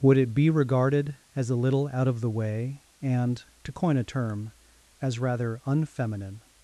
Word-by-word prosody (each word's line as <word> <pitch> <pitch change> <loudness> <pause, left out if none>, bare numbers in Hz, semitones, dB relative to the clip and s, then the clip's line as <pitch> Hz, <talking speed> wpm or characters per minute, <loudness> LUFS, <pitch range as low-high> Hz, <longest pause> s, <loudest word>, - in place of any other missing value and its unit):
Would 135 -1 +8
it 130 -4 +3
be 145 +5 +6
regarded 145 -1 +3 0.2
as 130 -3 -1
a - - +3
little 135 +4 +2
out 130 +1 +1
of 120 -3 0
the 120 - 0
way 115 +5 -3 0.2
and, 125 -2 0 0.2
to 145 - -9
coin 160 -3 +2
a 125 - +1
term, 110 -3 -4 0.5
as 130 -3 -2
rather 120 -2 -1
unfeminine? 115 -9 -2
130 Hz, 170 wpm, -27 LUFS, 115-135 Hz, 0.5 s, Would